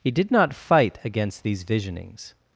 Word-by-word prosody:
He - - -1
did 180 - -1
not 200 - +4
fight 140 - +2
against 105 -3 -5
these 100 -4 -4
visionings. 95 -3 -7
110 Hz, 165 wpm, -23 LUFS, 100-155 Hz, -, not